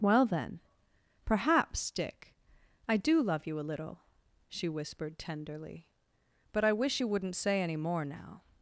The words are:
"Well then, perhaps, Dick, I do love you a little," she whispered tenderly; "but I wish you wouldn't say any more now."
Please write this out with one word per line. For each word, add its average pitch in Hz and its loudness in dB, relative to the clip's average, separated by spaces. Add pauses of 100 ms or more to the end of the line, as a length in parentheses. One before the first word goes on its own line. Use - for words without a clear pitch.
"Well 214 6
then, 165 -4 (640)
perhaps, 240 0
Dick, - -8 (560)
I 220 2
do 311 4
love 170 0
you 156 -4
a - -4
little," 156 -6 (480)
she - -4
whispered 156 -6
tenderly; 156 -10 (680)
"but 214 4
I 214 6
wish 240 2
you 247 2
wouldn't 190 0
say 196 0
any 165 0
more 160 0
now." 170 -12 (180)